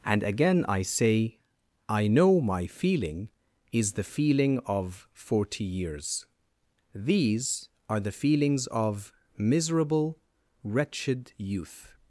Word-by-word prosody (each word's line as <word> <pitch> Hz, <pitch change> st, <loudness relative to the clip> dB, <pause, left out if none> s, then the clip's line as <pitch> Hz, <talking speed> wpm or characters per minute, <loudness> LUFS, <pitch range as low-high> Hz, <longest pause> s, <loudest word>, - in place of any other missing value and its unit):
And 105 Hz, 0 st, +2 dB
again 155 Hz, -, +3 dB
I 100 Hz, -1 st, 0 dB
say 110 Hz, +3 st, +2 dB, 0.5 s
I 105 Hz, 0 st, +1 dB
know 175 Hz, -, +6 dB
my 95 Hz, -5 st, -1 dB
feeling 110 Hz, -, -2 dB, 0.4 s
is 110 Hz, -3 st, +1 dB
the 105 Hz, -, -3 dB
feeling 140 Hz, +2 st, +2 dB
of 95 Hz, -1 st, -4 dB
forty 105 Hz, 0 st, -2 dB
years. 90 Hz, -6 st, -5 dB, 0.7 s
These 120 Hz, -, 0 dB, 0.2 s
are 110 Hz, 0 st, -1 dB
the 105 Hz, 0 st, -4 dB
feelings 145 Hz, +4 st, +2 dB
of 105 Hz, -2 st, -3 dB, 0.3 s
miserable, 155 Hz, +5 st, +1 dB, 0.5 s
wretched 125 Hz, +2 st, -3 dB
youth. 100 Hz, -5 st, -8 dB
110 Hz, 110 wpm, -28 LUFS, 100-145 Hz, 0.7 s, know